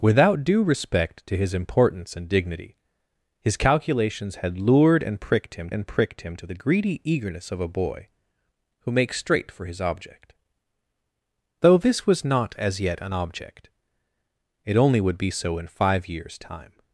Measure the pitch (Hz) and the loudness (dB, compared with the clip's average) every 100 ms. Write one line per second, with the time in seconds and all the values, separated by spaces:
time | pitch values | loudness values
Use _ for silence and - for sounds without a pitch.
0 | 107 113 180 165 139 214 196 139 - 90 | 6 6 6 4 2 2 2 0 0 0
1 | 82 - - 95 95 90 87 - 123 92 | 0 -6 -6 -2 -2 -2 0 2 2 2
2 | 85 - 87 95 87 82 92 _ _ _ | -12 -12 -2 -2 0 -10 -12 _ _ _
3 | _ _ _ _ 113 - 135 151 - 127 | _ _ _ _ -4 0 2 2 0 -2
4 | 107 - 101 - 90 90 101 135 160 165 | -2 -4 -10 -6 -6 -2 4 6 6 4
5 | - 104 - - - - 85 107 101 - | 0 -6 -2 -2 -2 -14 -8 -8 -2 0
6 | 110 - 85 85 90 90 131 190 202 160 | 0 -2 -12 -12 -12 -6 0 0 0 -4
7 | 151 160 104 85 - 92 87 90 85 - | -2 -4 -4 -10 -10 -6 -4 -2 -4 -6
8 | - _ _ _ _ _ _ _ - 123 | -16 _ _ _ _ _ _ _ -2 -2
9 | 123 - - 147 - - 90 90 90 82 | -2 -4 -2 -2 -2 -12 -12 -4 -4 -4
10 | - - _ _ _ _ _ _ _ _ | -10 -20 _ _ _ _ _ _ _ _
11 | _ _ _ _ _ _ 170 180 247 240 | _ _ _ _ _ _ 6 6 4 0
12 | - 175 139 135 113 - 104 95 95 87 | 0 0 2 0 0 -2 -4 -2 -4 -4
13 | 95 92 87 - - - _ _ _ _ | -6 -4 -6 -8 -16 -18 _ _ _ _
14 | _ _ _ _ _ _ - 104 139 120 | _ _ _ _ _ _ 0 4 4 4
15 | 95 90 95 - 87 82 85 _ 98 95 | 2 0 -4 -4 -6 -6 -8 _ 2 2
16 | 90 82 - - - 85 - _ _ | -2 -10 -10 -16 -14 -16 -16 _ _